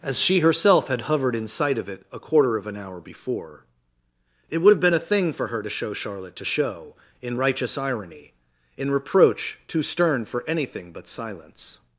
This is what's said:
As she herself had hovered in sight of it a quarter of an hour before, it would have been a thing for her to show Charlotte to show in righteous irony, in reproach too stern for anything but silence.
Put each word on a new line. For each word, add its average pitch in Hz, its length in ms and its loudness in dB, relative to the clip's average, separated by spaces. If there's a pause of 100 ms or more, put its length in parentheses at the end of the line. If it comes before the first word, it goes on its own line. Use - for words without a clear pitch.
As 135 160 0
she 180 200 4
herself 165 480 4
had 123 140 -2
hovered 131 340 0
in 110 120 -4
sight 143 300 0
of 98 100 -6
it 98 240 -12
a 120 80 -12
quarter 131 380 2
of 95 80 -6
an 101 100 -6
hour 95 240 -10
before, 85 640 -10 (840)
it 156 80 -4
would 185 160 8
have 175 100 4
been 175 140 4
a 160 60 2
thing 185 340 0
for 120 140 -4
her 107 160 -4
to 104 80 -6
show 110 200 -4
Charlotte 98 440 -8
to 101 100 -10
show 92 500 -4 (260)
in 123 180 -4
righteous 131 420 0
irony, 104 540 -8 (440)
in 139 140 -4
reproach 139 680 4 (100)
too 156 140 0
stern 143 420 0
for 120 240 -6
anything 120 420 -4
but 87 160 -12
silence. 98 720 -6 (200)